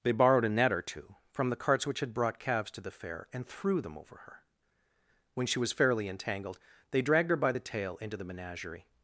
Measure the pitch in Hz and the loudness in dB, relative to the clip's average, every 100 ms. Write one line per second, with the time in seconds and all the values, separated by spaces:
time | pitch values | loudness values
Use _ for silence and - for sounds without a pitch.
0 | 120 113 127 131 113 107 123 90 - 76 | 0 6 8 8 4 4 2 2 -4 -12
1 | 71 - _ - 127 120 - 135 147 135 | -14 -20 _ -4 -2 0 2 2 2 -4
2 | 131 113 117 - - 113 104 - 95 - | -4 0 -2 -2 -2 -2 -2 -10 -12 -10
3 | 87 82 - 123 - - 196 185 90 76 | -10 -8 -8 -10 -10 -4 0 0 -2 -12
4 | - - - - _ _ _ _ _ _ | -16 -20 -20 -20 _ _ _ _ _ _
5 | _ _ _ - 123 127 117 - 131 113 | _ _ _ -4 -2 0 -2 2 4 4
6 | 101 95 - 98 98 92 _ - _ 135 | -2 -6 -6 -6 -6 -10 _ -20 _ 0
7 | 127 156 170 160 135 123 - 110 95 87 | 4 2 4 2 2 0 -4 -4 -4 -6
8 | 107 104 92 90 90 87 87 85 _ _ | -8 -8 -8 -8 -8 -10 -10 -12 _ _